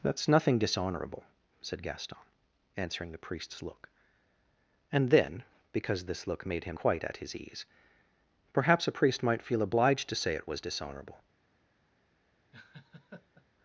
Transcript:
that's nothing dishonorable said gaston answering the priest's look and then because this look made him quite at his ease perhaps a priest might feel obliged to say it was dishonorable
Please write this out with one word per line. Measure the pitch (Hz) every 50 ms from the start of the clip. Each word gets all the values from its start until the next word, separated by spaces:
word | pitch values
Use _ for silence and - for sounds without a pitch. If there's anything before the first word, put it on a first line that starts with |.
| -
that's | 143 135 - -
nothing | - 151 156 - 151 127
dishonorable | 113 107 95 - 95 92 95 90 78 71 67 65 - - _ _ _ _ _ _ _
said | - - 85 87 80
gaston | 80 73 - - - - - - _ _ _ _ _ _ _ _ _ _
answering | - 92 85 - - 87 85
the | 80
priest's | - - - 90 80 - - - -
look | - 85 - _ - _ _ _ _ _ _ _ _ _ _ _ _ _ _ _ _ _ _ _ _ _
and | - 139 135 120
then | 156 139 82 69 80 107 - _ _ _ _ _
because | - 110 - - 104 90 90
this | 87 87 - -
look | 95 85 - -
made | 95 87 82 -
him | 90 82
quite | - - 123 92 80 -
at | - -
his | - - - -
ease | - - - - - - _ _ _ _ _ _ _ _ _ _ _ _ _ _ _ _ _
perhaps | - 143 127 151 170 165 -
a | -
priest | - - 151 135 123 -
might | - 120 117 - -
feel | - 120 110
obliged | 107 95 113 117 117 139 139 131 - -
to | -
say | - - 92 80
it | 73 -
was | - 76 71
dishonorable | - 85 - - - 71 69 69 67 - - - _ _ _ _ _ _ _ _ _ _ _ _ _ _ _ _ _ _ _ _ _ _ _ _ _ _ - 113 - _ _ 143 _ _ - - _ _ - 143 _ _ _ 165 _ _ _ _